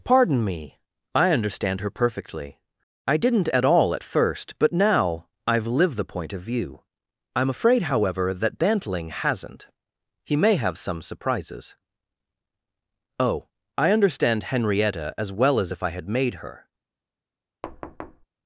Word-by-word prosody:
"Pardon 245 - +4
me, 80 -8 -6 0.3
I 180 +2 +4
understand 100 - -1
her 105 - -3
perfectly. 105 - -4 0.5
I 145 +3 +4
didn't 230 -4 +2
at 130 0 +2
all - - +5
at - - -5
first, - - -1
but 155 - +3
now 170 - +2 0.2
I've 115 -1 +1
lived 140 - +2
the 100 - -2
point 90 0 -8
of 95 - -7
view. 120 +5 -5 0.5
I'm 130 +2 +2
afraid, 230 - +3
however, 95 - 0
that 110 +4 -2
Bantling 95 - -1
hasn't; 75 -4 -4 0.6
he 150 - 0
may 210 +8 +5
have 90 - -2
some 90 -3 -4
surprises. - - -5 1.4
Oh, - - 0 0.3
I 160 +6 +4
understand 175 - +3
Henrietta 105 - -1
as 110 -3 -4
well 130 +8 +3
as 95 - -2
if - - -7
I 90 - -1
had 90 +3 -10
made 125 +2 0
her!" - - -15
115 Hz, 140 wpm, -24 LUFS, 95-155 Hz, 1.4 s, all